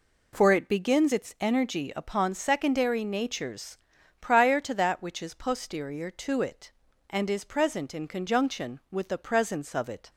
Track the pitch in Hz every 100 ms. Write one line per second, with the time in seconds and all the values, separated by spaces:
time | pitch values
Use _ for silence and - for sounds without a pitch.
0 | _ _ _ - 196 190 - 202 185 277
1 | 311 240 - - 214 247 247 170 139 -
2 | - 214 185 190 - 285 294 262 247 233
3 | 214 202 240 - 139 104 - - _ _
4 | _ _ - 233 247 277 - 214 180 175
5 | 175 - 170 - 254 247 - 160 143 147
6 | 175 - - 269 170 - - _ _ _
7 | _ 196 202 202 - 285 311 208 139 160
8 | 151 190 185 233 269 - 131 131 _ 190
9 | 190 180 - 226 220 170 143 143 123 104
10 | -